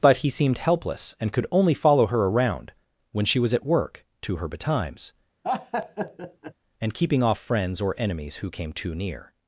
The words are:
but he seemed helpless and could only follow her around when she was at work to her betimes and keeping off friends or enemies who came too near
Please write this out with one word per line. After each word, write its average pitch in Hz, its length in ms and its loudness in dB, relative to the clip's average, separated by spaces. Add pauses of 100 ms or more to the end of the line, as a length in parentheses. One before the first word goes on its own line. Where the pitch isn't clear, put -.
but 139 160 8
he 143 140 0
seemed 131 260 2
helpless - 600 -2
and 110 120 -2
could 123 200 0
only 180 240 4
follow 143 320 6
her 110 180 2
around 95 480 0 (380)
when 104 140 0
she - 120 2
was 120 160 2
at - 120 -2
work 143 380 -2 (180)
to 95 160 -4
her 85 100 -6
betimes 85 680 -4 (1700)
and 110 140 -4
keeping 143 300 2
off 113 160 2
friends 95 420 -2
or 98 160 0
enemies 85 400 -4
who 95 120 -6
came 80 220 -8
too 82 220 -6
near 80 400 -8 (140)